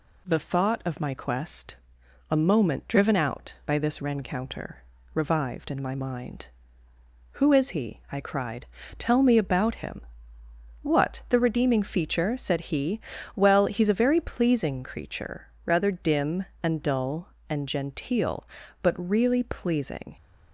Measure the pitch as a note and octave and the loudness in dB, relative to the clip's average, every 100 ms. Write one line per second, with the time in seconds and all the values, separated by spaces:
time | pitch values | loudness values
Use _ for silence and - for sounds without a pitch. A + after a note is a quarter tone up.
0 | _ _ - D#3+ - F3+ G3+ A#3 F3 D#3 | _ _ -2 -2 2 2 2 0 -4 -2
1 | D3 C3 - B2 D#3+ - - - _ _ | -4 -4 -2 -4 -4 -10 -16 -20 _ _
2 | _ - _ D#3 E3 G#3+ F#3+ C3+ - - | _ -20 _ 2 4 4 4 0 2 2
3 | G3+ G3+ C#3+ - - - - D3 D3+ - | 4 2 2 -2 -12 -12 -2 0 0 -2
4 | C#3+ C#3+ C#3 C3 C3 - - - - _ | -4 -6 -6 -8 -6 -10 -10 -14 -20 _
5 | - - D3+ D#3 C3 - - C3+ C3+ C3+ | -6 -4 0 0 0 -6 -8 -6 -6 -4
6 | C3+ B2 B2+ - - - - - - - | -6 -6 -10 -12 -16 -18 -20 -20 -20 -20
7 | - _ - - D4 C#4 C4 E3 A#2 - | -20 _ -20 0 4 4 4 -4 -6 -10
8 | - C#3+ - D3 B2 A#2+ - - - - | -10 -10 -6 -6 -6 -10 -14 -20 -18 -6
9 | - B3 C4+ A3+ G3+ F3+ A3 - - - | 2 4 6 6 4 2 2 -2 -10 -10
10 | - - - - - - - - C#4+ D4+ | -14 -20 -20 -20 -20 -20 -20 -10 2 2
11 | - - - B3 A#3+ A#3+ B3+ A3+ G3 F3+ | 2 -2 0 2 2 2 2 2 2 -2
12 | D#3 - F3+ B3+ - E3 - D3 C#3+ A3 | 0 0 -2 -4 -2 -2 0 -2 -2 -4
13 | - - - - G3 G3 G3+ G3+ G#3+ G3 | -8 -14 -12 2 6 6 2 2 2 4
14 | A#3+ D#4+ - - A#3+ A#3+ D3+ C3 B2+ - | 2 2 -2 0 2 2 0 -4 -8 -10
15 | D2 - - - - - - E3+ G3+ F3+ | -10 -10 -8 -10 -16 -12 -2 0 0 -2
16 | E3 D3 C#3+ F3+ F#3+ - E3 D#3 D3+ C3+ | 0 0 0 -2 -6 -4 -2 0 0 0
17 | C3 D#3 F3+ _ - D3 C#3 C#3+ C#3 - | -2 -6 -10 _ -6 -6 -2 -4 -4 -8
18 | - B3 B2 - - - - _ F3+ E3+ | -4 -2 0 -4 -10 -20 -20 _ 0 0
19 | F3 G#3+ B3 B3 B3 - F3+ D#3 C3+ - | 0 2 2 0 -2 -4 -2 -2 -4 -10
20 | - - _ _ _ | -12 -18 _ _ _